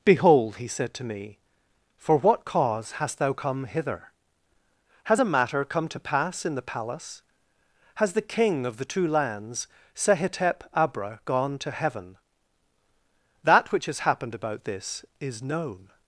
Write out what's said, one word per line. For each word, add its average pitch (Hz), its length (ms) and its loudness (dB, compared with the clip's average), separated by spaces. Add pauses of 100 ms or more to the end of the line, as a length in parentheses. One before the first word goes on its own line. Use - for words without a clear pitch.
Behold 147 540 6
he 120 100 -8
said - 280 -6
to - 80 -10
me, 104 340 -10 (600)
"For 156 200 2
what 190 280 4
cause 113 480 -2
hast - 260 -6
thou 139 140 0
come 135 320 -4
hither? 131 460 -6 (920)
Has 220 160 4
a 262 60 4
matter 139 400 2
come 160 240 -4
to - 100 -10
pass - 460 -2
in 160 100 -2
the 127 60 -4
palace? 120 640 -10 (720)
Has 214 180 0
the 214 80 0
king 208 440 0
of 117 120 -4
the 131 80 -6
two 185 220 0
lands, 120 600 -2 (280)
Sehetep 185 680 0 (100)
abra 110 520 -2
gone 139 340 -2
to 143 120 -8
heaven? 113 460 -6 (1300)
That 170 280 6
which - 160 -2
has 147 140 -8
happened 127 340 0
about 110 300 -8
this - 400 -8 (140)
is 127 240 -8
known." 131 460 -6 (200)